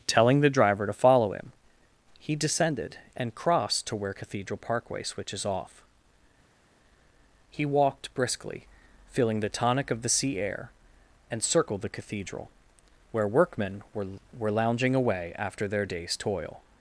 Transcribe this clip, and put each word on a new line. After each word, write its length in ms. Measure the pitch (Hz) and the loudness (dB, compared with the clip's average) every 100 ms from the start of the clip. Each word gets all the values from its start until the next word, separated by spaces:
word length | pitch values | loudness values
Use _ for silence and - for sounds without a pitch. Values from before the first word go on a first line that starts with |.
| - | 4
Telling 340 | - 117 143 | 6 6 6
the 80 | 147 | 4
driver 360 | 135 104 101 101 | 6 4 4 -2
to 60 | |
follow 400 | 104 127 127 104 | 4 6 6 4
him, 180 | - - _ _ _ _ _ _ - | -4 -12 _ _ _ _ _ _ -16
he 160 | - | -8
descended 640 | 151 151 - 165 131 76 - - | -4 -2 2 0 0 -8 -12 -16
and 200 | - 120 | -8 -8
crossed 500 | - 170 170 107 - - | -4 0 0 0 -4 -4
to 80 | |
where 180 | 107 98 | -4 -4
Cathedral 480 | - - 104 95 101 | -6 -8 -10 -6 -8
Parkway 440 | - 117 - 104 | -4 -4 -4 -8
switches 420 | - - - 98 | -8 -8 -10 -6
off. 260 | 104 95 - - _ _ _ _ _ _ _ _ _ _ _ _ _ _ _ _ _ | -4 -4 -6 -18 _ _ _ _ _ _ _ _ _ _ _ _ _ _ _ _ _
He 140 | - 147 | -4 0
walked 480 | 143 139 - - | 4 2 2 -10
briskly, 500 | - - - - 50 - - - - - | -2 -2 -2 -8 -12 -14 -20 -20 -20 -4
feeling 280 | - 113 107 | 2 2 2
the 100 | 104 | -2
tonic 400 | - 120 127 135 | 0 2 2 -2
of 120 | 117 | -4
the 80 | 120 | 0
sea 280 | - 135 95 | 0 0 -2
air, 340 | 98 - - _ - - _ _ _ | -4 -6 -12 _ -20 -20 _ _ _
and 140 | 113 | -6
circled 380 | - 170 - 101 | 2 2 2 -4
the 80 | 110 | -4
cathedral, 600 | - - 107 90 - - _ _ _ _ _ _ | -10 -8 -8 -8 -10 -14 _ _ _ _ _ _
where 160 | 113 104 | 0 2
workmen 540 | 123 175 - 98 98 - | 4 2 0 -4 -4 -8
were 120 | 110 95 98 _ 131 | -6 -6 -10 _ -4
were 140 | 107 | 0
lounging 420 | 107 113 117 127 | 2 2 2 2
away 380 | 131 123 92 85 - | 2 2 0 -6 -6
after 300 | 101 - 101 | -8 -4 -2
their 180 | 104 | -2
day's 320 | 98 90 85 - | -2 -4 -6 -6
toil. 440 | - 95 76 - _ _ | -4 -4 -6 -12 _ _